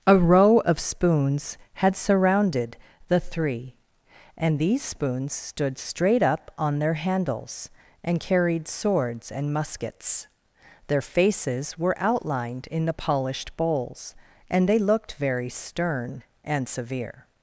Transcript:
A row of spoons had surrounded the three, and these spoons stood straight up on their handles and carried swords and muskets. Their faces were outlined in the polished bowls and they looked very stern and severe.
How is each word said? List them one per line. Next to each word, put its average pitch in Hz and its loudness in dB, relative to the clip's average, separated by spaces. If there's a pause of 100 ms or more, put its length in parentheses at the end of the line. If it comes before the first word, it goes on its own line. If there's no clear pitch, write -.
A 190 8
row 185 8
of 165 2
spoons 143 0 (180)
had 190 2
surrounded 185 2 (320)
the 180 2
three, 131 -4 (640)
and 156 2
these 190 2
spoons 135 -4
stood - -4
straight 208 2
up 147 0
on 147 0
their 156 0
handles 160 -4 (340)
and 170 0
carried 170 0
swords 127 -2
and 147 -4
muskets. - -4 (600)
Their 143 0
faces 151 -2
were 175 -2
outlined 131 -4
in 160 -2
the 165 -2
polished 135 -4
bowls 160 -4 (360)
and 185 2
they 214 4
looked 214 0
very 127 -4
stern 135 -6 (220)
and 143 -2
severe. 120 -6 (180)